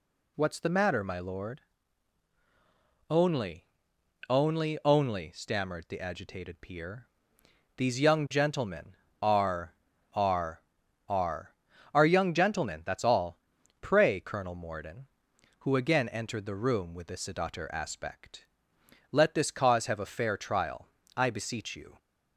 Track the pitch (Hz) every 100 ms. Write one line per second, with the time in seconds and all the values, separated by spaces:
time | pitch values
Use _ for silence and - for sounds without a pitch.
0 | _ _ _ - 151 - 165 180 202 127
1 | 98 90 90 95 104 131 _ _ _ _
2 | _ _ _ _ _ _ _ _ _ _
3 | _ 160 180 151 95 82 _ _ _ _
4 | _ _ - 131 156 160 156 156 147 147
5 | 135 101 80 - - 107 92 87 80 101
6 | 90 90 - 95 87 85 - 87 82 113
7 | - _ _ _ _ _ _ - 127 123
8 | 151 156 143 143 151 143 107 85 92 _
9 | _ _ 107 104 98 87 90 _ _ _
10 | _ 104 98 90 82 80 _ _ _ _
11 | _ 98 87 78 - _ _ - - 143
12 | 156 180 190 160 196 202 123 80 82 92
13 | 117 113 87 - _ _ _ _ - 196
14 | 180 95 - 104 92 87 85 80 78 101
15 | 135 _ _ _ _ _ 139 131 127 160
16 | 117 113 113 113 101 98 127 113 87 87
17 | 87 87 - 92 82 - 78 78 73 -
18 | 73 - - - _ _ _ _ _ -
19 | _ 135 160 165 139 - 127 117 - 104
20 | 95 - 117 101 - 101 80 60 - _
21 | _ - 127 107 - 120 - 73 - -
22 | _ _ _